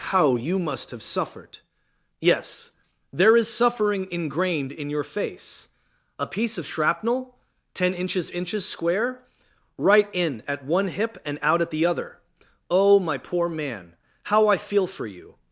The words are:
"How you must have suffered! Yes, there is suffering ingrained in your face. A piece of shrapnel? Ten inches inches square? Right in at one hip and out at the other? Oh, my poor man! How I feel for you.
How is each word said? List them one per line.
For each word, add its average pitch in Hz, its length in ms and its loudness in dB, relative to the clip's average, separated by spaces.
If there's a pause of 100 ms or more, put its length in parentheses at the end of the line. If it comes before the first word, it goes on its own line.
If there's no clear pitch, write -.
"How 156 300 4
you 143 220 -2
must 151 360 -4
have 120 100 -8
suffered! - 560 -4 (640)
Yes, 151 480 0 (420)
there 196 240 6
is 226 160 4
suffering 208 580 0
ingrained 160 640 -2
in 143 160 -6
your 147 160 -2
face. - 640 -6 (500)
A 139 80 -4
piece 220 320 -2
of 151 80 -6
shrapnel? 226 720 -2 (380)
Ten 180 180 0
inches 180 380 -4
inches 180 360 -4
square? 214 600 -2 (500)
Right 202 380 4
in 160 340 -2
at 139 160 -6
one 180 240 0
hip 190 380 -4
and 147 160 -4
out 160 180 4
at 165 120 0
the 156 140 0
other? 151 360 -2 (500)
Oh, 196 300 6
my 160 180 -2
poor 175 300 -2
man! 127 480 -6 (260)
How 214 240 4
I 208 100 4
feel 196 300 0
for 127 220 -8
you. 87 260 -14 (180)